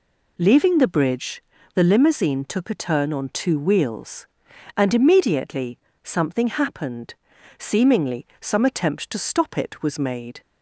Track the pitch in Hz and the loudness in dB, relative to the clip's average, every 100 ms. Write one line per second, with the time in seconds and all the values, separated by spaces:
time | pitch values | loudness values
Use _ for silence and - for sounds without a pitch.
0 | _ _ _ - 175 277 359 339 240 156 | _ _ _ 0 4 4 4 2 2 2
1 | 135 127 - - _ _ _ - 175 208 | 0 -2 -8 -14 _ _ _ 0 4 4
2 | 302 302 165 135 139 185 - 214 - 151 | 4 2 -2 -2 -4 -8 -8 -10 -2 -2
3 | 143 147 135 - 185 151 151 202 131 113 | 0 -4 -6 -4 -2 0 2 2 0 -4
4 | - - - _ _ - - - 202 233 | -14 -18 -20 _ _ -20 -10 0 2 4
5 | 277 381 254 143 - 135 123 120 _ _ | 6 4 4 -2 -2 -6 -6 -10 _ _
6 | - 180 165 - 233 - - - 139 120 | -8 -4 -2 0 -2 -2 -4 -4 -8 -8
7 | 117 - _ _ - _ - 208 254 233 | -12 -18 _ _ -20 _ -2 2 4 4
8 | 139 123 - _ - 208 254 - - - | 2 -4 -10 _ -4 0 0 0 -4 -4
9 | - 202 - - 320 - - - 151 143 | -8 -8 -4 -2 -2 -4 -6 -6 -6 -4
10 | 135 123 120 - _ _ | -4 -6 -10 -18 _ _